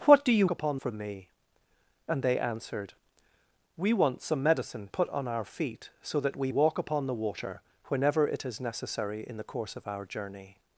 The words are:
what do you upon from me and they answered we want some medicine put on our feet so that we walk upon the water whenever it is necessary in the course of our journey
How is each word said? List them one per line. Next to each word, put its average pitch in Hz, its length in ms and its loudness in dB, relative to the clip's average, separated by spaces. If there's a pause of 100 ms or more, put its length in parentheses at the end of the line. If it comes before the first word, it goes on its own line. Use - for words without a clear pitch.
what 285 200 10
do 254 60 4
you 208 180 6
upon 147 280 -2
from 110 200 -4
me 101 320 -6 (760)
and 139 140 0
they 127 160 2
answered 113 560 -4 (800)
we 202 180 0
want 165 280 2
some 139 220 0
medicine 147 440 2
put 151 220 0
on 139 180 -2
our 117 160 -2
feet - 460 -6 (120)
so - 180 -2
that 135 160 -2
we 135 160 -2
walk 143 300 2
upon 147 280 -2
the 131 80 -2
water 110 480 -4 (240)
whenever 143 420 2
it - 180 -4
is 117 140 -6
necessary 110 680 -6
in 117 80 -10
the 107 80 -8
course - 320 -8
of 117 120 -10
our 101 180 -6
journey 98 520 -10 (200)